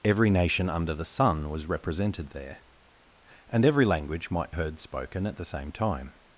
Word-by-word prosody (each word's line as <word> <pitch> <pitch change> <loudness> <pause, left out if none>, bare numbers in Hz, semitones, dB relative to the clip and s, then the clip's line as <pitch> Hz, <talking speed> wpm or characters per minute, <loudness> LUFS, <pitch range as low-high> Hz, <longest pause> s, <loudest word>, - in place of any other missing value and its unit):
Every 105 0 +5
nation 90 0 +3
under 85 -2 -2
the 80 +2 -6
sun 75 -1 +2
was 80 +1 -7
represented 90 -3 -3
there; 70 0 -13 0.9
and 115 0 +3
every 145 -2 +7
language 80 -4 -1
might 85 -2 -2
heard 80 -1 -5
spoken 75 +8 -5
at 105 - -5
the 90 - -8
same 75 -2 -8
time. 85 -12 -3
85 Hz, 170 wpm, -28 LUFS, 75-100 Hz, 0.9 s, every